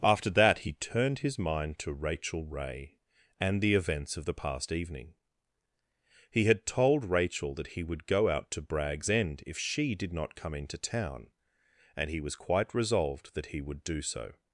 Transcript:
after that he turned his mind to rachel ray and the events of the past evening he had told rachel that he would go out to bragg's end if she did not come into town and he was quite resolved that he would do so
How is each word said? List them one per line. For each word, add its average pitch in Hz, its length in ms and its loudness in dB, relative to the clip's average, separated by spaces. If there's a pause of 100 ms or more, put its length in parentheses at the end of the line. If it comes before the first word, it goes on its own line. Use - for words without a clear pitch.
after 104 280 4
that 101 280 8
he - 160 -6
turned 131 460 0
his 139 180 -2
mind 78 420 0
to 76 120 -6
rachel 78 540 -4
ray 69 520 -8 (420)
and 98 200 2
the 104 140 6
events 80 420 0
of 76 100 -6
the 85 80 0
past 69 380 -4
evening 82 420 -6 (1160)
he 110 160 2
had 107 200 4
told 135 380 4
rachel 87 520 0
that 71 120 -6
he 87 160 -8
would 80 220 -4
go 98 240 4
out 73 220 -2
to 80 100 -6
bragg's 73 480 -2
end 98 360 2
if 78 120 -8
she 143 380 -2
did 87 180 -4
not 80 220 -4
come 78 180 -6
into 71 240 -6
town 73 520 -6 (680)
and 76 140 -4
he 80 100 -2
was 73 160 -4
quite 95 380 0
resolved 101 600 0
that 78 140 -6
he 76 120 -6
would 71 240 -8
do 78 180 -4
so 57 320 -8 (200)